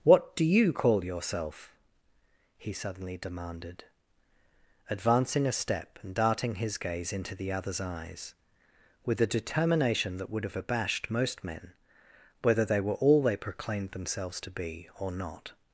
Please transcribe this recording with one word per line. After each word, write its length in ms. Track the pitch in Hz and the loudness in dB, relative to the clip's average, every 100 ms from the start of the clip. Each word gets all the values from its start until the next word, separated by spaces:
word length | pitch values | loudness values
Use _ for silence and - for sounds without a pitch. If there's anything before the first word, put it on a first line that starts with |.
What 320 | 147 175 - | 10 8 8
do 80 | - | 0
you 300 | 160 202 208 | 4 6 4
call 320 | - 123 104 | 4 4 4
yourself?" 680 | 90 87 - 92 78 - - _ _ _ _ _ _ _ _ _ | 0 -6 -4 -4 -4 -10 -20 _ _ _ _ _ _ _ _ _
he 160 | 107 | -10
suddenly 440 | 95 104 92 92 90 | -6 -8 -8 -10 -8
demanded, 680 | 92 87 85 85 85 87 - _ _ _ _ _ _ _ _ _ - | -8 -8 -8 -8 -12 -14 -20 _ _ _ _ _ _ _ _ _ -8
advancing 560 | 104 117 120 131 143 | -2 4 4 4 0
a 60 | 135 | 0
step 480 | - - 90 - - | -2 -2 -4 -6 -16
and 140 | 95 | -6
darting 400 | 95 110 110 123 | 0 2 2 -4
his 220 | 95 110 104 | -4 -6 -4
gaze 360 | 90 85 85 | -6 -6 -4
into 220 | 98 90 | -6 -6
the 160 | 90 95 | -6 -4
other's 280 | 95 98 90 | -4 -4 -6
eyes 540 | 92 85 82 85 - _ _ _ _ _ _ _ | -6 -8 -10 -12 -14 _ _ _ _ _ _ _
with 160 | - 113 | -4 2
a 60 | 113 | 2
determination 920 | 117 - - 165 165 127 110 101 92 | 2 -2 0 2 2 2 2 -2 -4
that 120 | 92 | -6
would 140 | 107 | -4
have 120 | 98 | -4
abashed 540 | 101 - 120 104 - - | -6 -2 -2 -2 -4 -2
most 340 | 113 127 - | -2 -2 -4
men 300 | 90 82 87 _ _ _ _ - - _ | -10 -10 -14 _ _ _ _ -20 -20 _
whether 240 | 120 110 | 4 4
they 160 | 107 104 | 4 2
were 140 | 98 | 2
all 280 | 101 135 151 | 2 6 6
they 140 | 131 101 | 6 0
proclaimed 560 | - - - 104 98 | -6 -8 -6 -4 -4
themselves 480 | 95 90 - 92 - | -8 -6 -4 -6 -6
to 100 | - | -10
be 380 | 92 85 80 - - | -6 -6 -8 -16 -8
or 140 | 95 | -6
not. 400 | 90 87 80 - - _ | -4 -6 -8 -16 -20 _